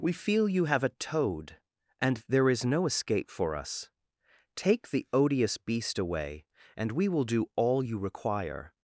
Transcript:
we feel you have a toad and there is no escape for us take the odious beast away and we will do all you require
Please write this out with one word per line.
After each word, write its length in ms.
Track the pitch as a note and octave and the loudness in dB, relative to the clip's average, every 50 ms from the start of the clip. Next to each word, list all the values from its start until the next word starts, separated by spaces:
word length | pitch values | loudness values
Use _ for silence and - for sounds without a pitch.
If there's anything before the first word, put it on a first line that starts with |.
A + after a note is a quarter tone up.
we 120 | - E3+ F3 | 0 -2 -2
feel 360 | - - - G#3 A3 G#3+ G#3 | -2 0 0 2 2 2 2
you 160 | F#3 F#3 E3+ | 2 2 2
have 180 | D3 D3+ B2+ C3 | 2 2 2 2
a 60 | B2+ | 0
toad 680 | _ _ - - D#3 D#3+ C#3 G#2 F2 D#2 D#2 - - _ _ _ _ _ _ _ _ _ | _ _ -10 -2 0 0 2 0 0 -4 -8 -12 -18 _ _ _ _ _ _ _ _ _
and 240 | - C3 B2+ A2+ - | 0 0 0 -2 -2
there 220 | - A#2+ C3+ C3 C3 | 0 2 4 4 4
is 160 | B2+ A2+ B2+ | 2 2 2
no 220 | B2 C3+ E3 F#3 | 0 2 2 0
escape 420 | D3+ - - - - A2 G2+ - - | 0 -2 -4 -2 0 -2 -2 -2 -6
for 260 | - - F#2 D#2+ D2+ | -4 -2 -2 -2 -2
us 360 | D2 C#2+ - - - - _ _ _ _ _ _ _ _ _ _ _ _ _ _ | -4 -6 -8 -10 -12 -12 _ _ _ _ _ _ _ _ _ _ _ _ _ _
take 340 | - - F3+ A3+ - - - | -2 2 2 2 2 0 -4
the 160 | - C3+ - _ - | -4 -4 -4 _ 2
odious 460 | C3+ C#3+ D3 C#3+ C3 A#2 G2+ - - | 2 4 4 4 2 2 0 0 -6
beast 400 | _ - A#2 A#2 A2 - - - | _ -4 -4 -2 -2 -4 -4 -2
away 460 | F#2+ F2 F2 D#2+ D2+ C#2+ D2+ D2+ - _ _ _ - - _ | -2 -2 -2 -4 -4 -6 -8 -12 -16 _ _ _ -20 -18 _
and 160 | - A2 A2 | -6 -4 -4
we 160 | A2+ D3+ G3 | 0 0 0
will 160 | G3+ F3 D3+ B2+ | 0 2 0 0
do 280 | A2 A#2 A2+ G#2+ - _ | 2 2 0 0 0 _
all 280 | - A#2 A#2+ B2+ C3+ | 0 2 2 2 0
you 180 | C3 A#2 A2+ G2+ | 0 -2 -4 -4
require 760 | G2 F#2+ - - - A2+ G#2 G#2 F#2 D2+ C#2 C#2 C2+ D#2 _ _ _ | -4 -6 -6 -4 -4 -2 -2 -2 -4 -6 -8 -10 -12 -14 _ _ _